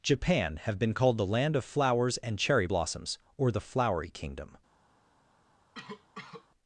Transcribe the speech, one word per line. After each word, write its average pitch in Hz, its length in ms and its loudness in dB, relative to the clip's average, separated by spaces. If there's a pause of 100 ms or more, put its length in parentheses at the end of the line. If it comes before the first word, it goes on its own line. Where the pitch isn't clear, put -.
Japan 127 600 2
have 101 160 -4
been 110 160 2
called 127 240 4
the 98 80 2
land 131 280 0
of 127 80 0
flowers 123 540 0
and 110 220 -4
cherry 120 260 2
blossoms 82 560 -2 (180)
or 127 140 2
The 101 100 -2
Flowery 95 500 0
Kingdom. - 460 -10 (2000)